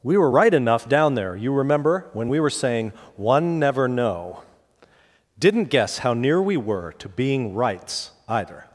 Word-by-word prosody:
"We 165 +10 +2
were - - +4
right 230 +1 +5
enough 115 -5 +2
down 150 +1 +4
there, 95 -6 -4
you 120 +7 -4
remember, 150 +6 +1
when 115 +3 -5
we 145 +5 0
were 150 -2 +2
saying 115 -6 -2 0.2
'One 145 +11 +1
never 135 -2 +1
know.' 105 -8 -4 1.0
Didn't 210 +4 +3
guess - - +1
how 125 -2 0
near 140 +10 +2
we 195 -1 0
were 100 - -5
to - - -16
being 125 0 -3
rights, 115 -5 -4 0.2
either." - - -5
130 Hz, 170 wpm, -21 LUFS, 115-150 Hz, 1.0 s, right